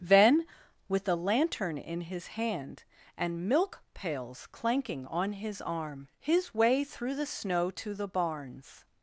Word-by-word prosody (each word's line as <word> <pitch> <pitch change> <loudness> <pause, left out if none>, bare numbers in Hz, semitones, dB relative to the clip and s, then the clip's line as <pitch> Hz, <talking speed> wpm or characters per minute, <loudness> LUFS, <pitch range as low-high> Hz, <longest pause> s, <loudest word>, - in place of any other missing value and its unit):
Then, 215 - +9 0.4
with 195 +1 0
a 180 - +4
lantern 195 - +1
in 170 +4 -5
his 175 0 -7
hand 215 -11 -4 0.3
and 170 +1 -2
milk 330 - +2
pails 130 -8 -6
clanking 230 - -1
on 175 +9 -1
his 205 0 -6
arm, 150 -4 -5
his 345 -1 +2
way 240 +5 +5
through 270 0 -5
the 295 0 -1
snow 180 -8 0
to 205 +1 -6
the 205 0 -3
barns. 155 -8 -4
195 Hz, 145 wpm, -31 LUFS, 170-230 Hz, 0.4 s, Then